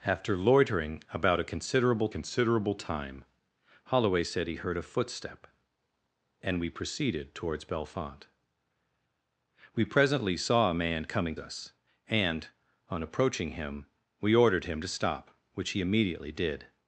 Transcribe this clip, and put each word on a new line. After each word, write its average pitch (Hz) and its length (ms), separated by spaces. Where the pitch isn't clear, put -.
After 98 320
loitering 92 680
about 90 260
a 85 120
considerable 113 640
considerable 104 600
time, 69 480
Holloway 98 400
said 85 240
he 80 80
heard 87 200
a 85 60
footstep, - 640
and 92 180
we 85 100
proceeded 80 680
towards 78 280
Belfont. 76 640
We 113 80
presently 127 520
saw 117 320
a 85 60
man 82 300
coming 85 320
us, - 360
and, 87 380
on 82 140
approaching 101 480
him, 73 340
we 107 120
ordered 110 300
him 78 180
to 92 60
stop, 76 420
which 95 180
he 101 100
immediately 90 500
did. 76 340